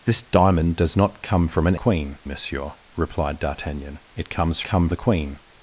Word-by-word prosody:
"This 115 0 +5
diamond 90 -7 +4
does 85 +2 +1
not 100 +1 +2
come 90 -6 +1
from 80 0 +1
an 90 - +4
queen, 75 -5 -1
monsieur," 70 - -6 0.2
replied - - -3
D'Artagnan, 70 0 -6 0.2
"it - - -8
comes 85 -1 -1
come 85 -3 +1
the 90 - -1
queen." 75 - -1
85 Hz, 170 wpm, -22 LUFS, 75-95 Hz, 0.2 s, This